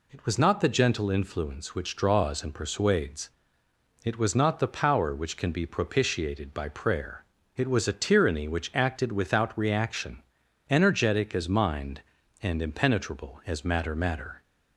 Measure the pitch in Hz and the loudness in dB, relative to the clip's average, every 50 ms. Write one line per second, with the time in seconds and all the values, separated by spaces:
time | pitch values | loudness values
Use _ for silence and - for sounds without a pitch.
0 | _ _ - 131 - 123 104 117 147 185 202 202 - 143 110 - 123 123 117 - | _ _ -20 -6 -4 -2 2 4 4 4 4 4 0 2 4 4 4 4 4 2
1 | 104 98 95 98 95 - - 92 80 71 69 73 - - - 92 87 - - - | 0 0 2 0 0 -2 -4 -4 -4 -4 -6 -10 -12 -8 -8 -6 -6 -6 -4 0
2 | 98 98 101 107 85 73 73 - - 78 71 - 80 - - - 104 101 98 82 | 4 4 4 4 4 0 -2 -6 -8 -8 -8 -8 -8 -8 -4 0 2 2 2 2
3 | 71 69 71 - - - _ _ _ _ _ _ _ _ _ _ _ _ _ _ | 0 -4 -10 -14 -14 -16 _ _ _ _ _ _ _ _ _ _ _ _ _ _
4 | _ 113 113 113 113 104 - 123 143 160 156 - 135 113 - - - 147 143 117 | _ -6 -2 0 -2 2 2 4 2 2 2 0 -4 -4 -2 0 2 2 4 2
5 | 85 76 71 71 82 82 - - - 90 80 87 82 - - - 85 - - 139 | 2 0 -2 -4 -6 -6 -4 -4 -4 -2 -2 -2 -6 -4 -2 -4 -4 0 0 0
6 | 127 - - - 80 73 71 - 71 69 - 76 73 71 - - - 117 95 73 | 0 2 -2 -2 -4 -4 -6 -8 -10 -10 -8 -8 -8 -8 -10 -4 -2 0 0 0
7 | 69 71 - - _ _ _ _ _ _ _ - 127 131 127 117 - - 101 - | -4 -8 -14 -16 _ _ _ _ _ _ _ -6 -2 0 0 0 0 0 -4 -4
8 | - - 202 214 180 110 82 76 76 78 80 85 - - - 135 127 131 127 - | 2 4 4 6 6 4 2 0 -2 -2 -4 -4 -4 -2 0 0 0 0 0 -2
9 | 131 117 107 98 95 - - 110 110 110 - 113 107 107 104 107 113 113 - - | -4 -2 0 -2 0 2 2 2 2 0 -2 -2 0 2 2 0 0 -2 -4 -8
10 | - - - - _ _ _ _ _ _ _ _ _ _ 135 151 185 202 156 - | -8 -8 -10 -14 _ _ _ _ _ _ _ _ _ _ 2 4 4 4 4 4
11 | 123 110 104 104 104 - - 95 82 85 95 113 107 87 76 71 69 69 69 - | 2 2 4 2 0 0 -2 -4 0 2 2 2 2 2 0 -4 -6 -8 -10 -12
12 | - _ _ _ _ _ _ _ - 95 82 80 80 78 76 - - 139 120 95 | -14 _ _ _ _ _ _ _ -4 -2 -2 -2 -2 -4 0 2 2 4 4 2
13 | - - 78 69 71 67 - - - - 82 76 - 87 85 82 78 80 78 80 | 0 -6 -10 -10 -10 -14 -14 -14 -6 -6 -6 -4 -2 0 0 0 0 -2 -2 0
14 | 87 87 82 78 78 80 - - _ _ _ _ _ _ _ | 0 -2 -2 -4 -8 -12 -14 -18 _ _ _ _ _ _ _